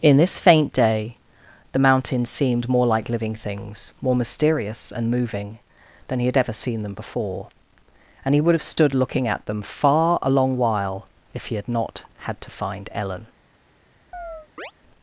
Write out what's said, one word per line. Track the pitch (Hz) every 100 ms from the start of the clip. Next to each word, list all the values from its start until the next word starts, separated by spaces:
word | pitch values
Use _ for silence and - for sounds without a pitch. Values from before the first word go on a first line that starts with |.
In | 156 135
this | 180 -
faint | 190 156 147
day | - 113 110 107 - _ _ - - _
the | 135
mountains | 135 131 - 127 120
seemed | - 135 120 120
more | 127 123
like | 113 110
living | 117 110 107
things, | 107 101 104 107 - -
more | 131 127
mysterious | 117 - 151 156 104 110 - 107
and | 117
moving, | 123 120 101 101 110 _ _ - - -
than | 127
he | 123
had | 131
ever | 123
seen | 113 - 113
them | 104
before, | 101 - 127 104 92 - _ _ _ _ _ _ _
and | 139
he | 143
would | 160 165
have | -
stood | - 147
looking | 135 127 147 123
at | 98 -
them | 107
far | 104 - 143 151 165 175
a | 135
long | 135 131 127
while | 120 107 98 95 - _ _
if | 120 -
he | 107
had | -
not | 117 107 - - _
had | - 117
to | -
find | - 98 98 98
Ellen. | 113 98 92 110 _ _ _ _ _ _ _ _ 698 679 640 605 - 254 _ _ _